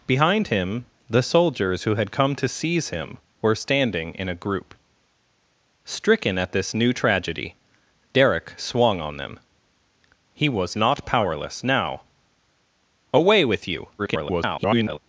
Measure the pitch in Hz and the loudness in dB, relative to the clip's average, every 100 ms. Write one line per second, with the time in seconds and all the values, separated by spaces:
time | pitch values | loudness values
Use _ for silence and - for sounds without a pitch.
0 | - 131 160 214 202 101 90 113 120 _ | 0 4 4 4 0 0 0 -4 -8 _
1 | _ 117 - 170 175 127 95 90 113 107 | _ 0 4 4 4 2 -2 0 0 -2
2 | 98 - 139 139 131 - 160 170 - 85 | -2 0 0 0 -4 -4 -2 -2 -4 -8
3 | 73 - _ _ 110 110 - 139 127 85 | -8 -14 _ _ -2 0 0 0 2 -2
4 | 82 - 92 87 104 98 - - _ _ | -6 -8 -8 -6 -4 -4 -6 -20 _ _
5 | _ _ _ _ _ _ _ _ - - | _ _ _ _ _ _ _ _ -16 -4
6 | - 220 - 92 90 98 90 110 120 123 | 0 2 2 -2 -2 -2 -2 0 0 2
7 | 123 95 87 78 - _ _ _ _ _ | 0 0 -2 -8 -10 _ _ _ _ _
8 | _ 127 131 82 - - - 120 120 92 | _ 4 4 2 -4 -12 -6 2 2 2
9 | 76 71 58 - _ _ _ _ _ _ | -6 -8 -12 -14 _ _ _ _ _ _
10 | _ _ _ - 151 110 90 104 110 143 | _ _ _ -4 -2 0 -4 2 2 2
11 | - 127 98 76 76 - 120 131 82 67 | 0 0 2 -2 -6 -6 -2 0 -2 -8
12 | _ _ _ _ _ _ _ _ _ _ | _ _ _ _ _ _ _ _ _ _
13 | _ 131 175 214 135 95 - 76 - - | _ 4 6 4 4 0 -2 -8 -8 -8
14 | 101 80 76 87 95 82 95 117 107 73 | -4 -4 -2 -2 -2 -2 0 0 0 -6